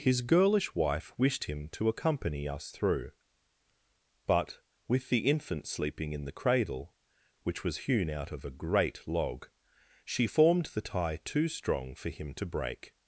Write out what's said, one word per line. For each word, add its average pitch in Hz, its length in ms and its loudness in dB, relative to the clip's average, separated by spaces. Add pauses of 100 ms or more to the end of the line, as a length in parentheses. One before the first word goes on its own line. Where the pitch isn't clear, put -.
His 127 200 4
girlish 190 520 4
wife 76 420 0
wished 135 280 2
him 73 300 -6
to 110 140 0
accompany 87 600 0
us 71 240 -6
through; 73 420 0 (1120)
but, - 360 0 (260)
with 131 220 0
the 123 200 2
infant 95 380 -2
sleeping 76 460 -4
in 73 100 -6
the 69 80 -6
cradle, 82 640 -2 (480)
which - 220 -4
was 82 140 -2
hewn 104 300 0
out 73 220 -6
of 73 140 -10
a 71 40 -6
great 82 560 0
log, 76 440 -2 (560)
she - 200 0
formed 165 440 4
the - 180 -4
tie 82 420 -2
too 156 240 0
strong 67 460 -2
for - 160 -6
him 76 240 -8
to - 100 -6
break. 69 520 -6 (120)